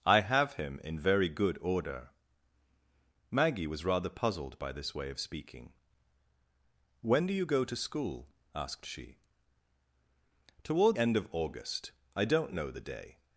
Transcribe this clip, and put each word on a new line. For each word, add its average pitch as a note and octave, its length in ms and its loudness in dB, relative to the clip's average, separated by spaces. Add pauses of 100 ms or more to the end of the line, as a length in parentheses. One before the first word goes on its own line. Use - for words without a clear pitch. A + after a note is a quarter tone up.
I G#2 160 8
have C3+ 320 2
him C#2 300 -6
in D#2+ 160 -4
very F#2+ 300 4
good F2 320 0
order." D#2+ 480 -2 (1200)
Maggie B2+ 380 0
was D2+ 180 -6
rather F#2 240 2
puzzled E2+ 480 -2
by C#2 140 -6
this C#2 240 -8
way C#2 140 -4
of C2+ 100 -8
speaking. B1+ 540 -12 (1300)
"When C3 260 4
do G3 60 0
you F#3+ 120 0
go C#3+ 200 2
to B2 100 -6
school?" F2+ 520 -4 (280)
asked C#2+ 300 -6
she. - 320 -12 (1500)
"Toward G3 340 4
end A#2 200 4
of F#2+ 140 0
August; D2+ 600 -4 (240)
I G#2 100 2
don't D3+ 280 0
know D2 180 -2
the C3 100 -10
day." G1+ 360 -12 (180)